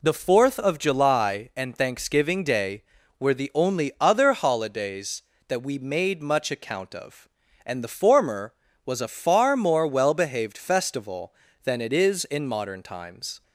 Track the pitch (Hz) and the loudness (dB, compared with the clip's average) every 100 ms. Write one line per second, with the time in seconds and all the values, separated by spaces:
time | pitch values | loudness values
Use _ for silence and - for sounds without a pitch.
0 | 151 151 - 196 262 - 202 156 147 135 | 0 -2 4 6 6 2 -2 0 0 4
1 | 139 127 104 101 120 - 131 120 131 123 | 4 4 0 -2 -8 -8 -8 -2 -4 -2
2 | - 147 147 185 151 110 95 104 _ _ | 0 0 2 -2 0 0 0 -6 _ _
3 | _ _ 135 131 139 147 180 185 143 - | _ _ 0 0 0 0 2 2 -2 2
4 | 165 214 277 240 143 120 110 107 101 98 | 4 6 4 4 0 0 -2 -4 -6 -6
5 | 98 - _ _ _ 123 135 139 131 151 | -10 -12 _ _ _ -6 -4 -8 -4 -2
6 | 185 180 147 151 - 139 - 101 92 87 | -2 -4 -2 -2 -2 -8 -8 -10 -8 -14
7 | - - _ _ _ _ - 127 117 - | -16 -20 _ _ _ _ -10 -8 -8 2
8 | 202 277 160 101 107 _ _ _ - 123 | 6 6 4 -4 -8 _ _ _ -8 -6
9 | 120 - 170 190 262 277 185 160 160 135 | -6 -4 2 4 4 2 2 2 2 2
10 | 135 160 165 123 110 - - 185 - 135 | 2 2 -2 -2 -6 -8 -2 0 0 -8
11 | 101 92 90 _ _ _ - 123 117 147 | -8 -10 -12 _ _ _ -6 -4 -2 2
12 | 190 190 - 147 139 107 101 95 - 90 | 2 0 -4 -4 -4 -4 -6 -10 -12 -14
13 | 87 87 - - _ | -14 -12 -14 -14 _